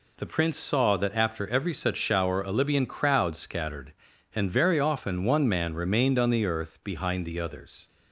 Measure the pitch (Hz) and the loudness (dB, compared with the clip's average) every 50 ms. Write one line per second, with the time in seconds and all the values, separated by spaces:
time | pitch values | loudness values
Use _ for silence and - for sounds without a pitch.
0 | _ _ _ - - 92 - - 160 165 156 - - - - 139 123 107 101 90 | _ _ _ -10 -10 -4 -2 0 0 0 -2 -4 -4 -2 0 2 4 4 4 4
1 | 98 98 98 113 113 110 - - 101 90 113 135 143 175 147 - - 120 101 - | 2 0 2 2 0 0 0 -6 -4 0 0 0 0 0 -4 0 -2 -2 0 0
2 | - - 107 95 92 92 92 95 - 95 95 113 139 143 147 139 131 - - - | -2 2 2 2 2 2 2 0 -2 0 0 0 2 2 2 0 0 -2 -2 -2
3 | - 143 139 123 98 85 78 - - - - 87 80 78 73 71 67 71 - _ | 0 2 2 2 2 0 -2 -6 -10 -6 -6 -4 -4 -4 -6 -8 -12 -14 -20 _
4 | _ - _ _ _ _ - 110 101 95 90 123 156 185 175 147 139 156 151 127 | _ -20 _ _ _ _ -4 -2 -2 0 2 2 2 2 2 2 0 0 -2 -2
5 | - 107 90 90 92 110 139 156 147 117 98 87 85 82 80 82 87 90 101 113 | -4 -4 -2 0 2 2 2 2 2 2 2 2 0 -2 -2 -2 0 2 2 4
6 | 127 135 135 127 120 120 120 113 107 92 82 80 82 - - _ _ 98 90 78 | 4 4 2 2 2 2 2 2 2 0 0 -2 -4 -6 -10 _ _ -8 -6 -4
7 | 92 90 90 92 87 85 85 85 85 82 76 71 - - - - - _ _ _ | -2 -2 -2 -2 -4 -4 -4 -4 -4 -6 -8 -10 -16 -18 -18 -18 -20 _ _ _
8 | _ _ | _ _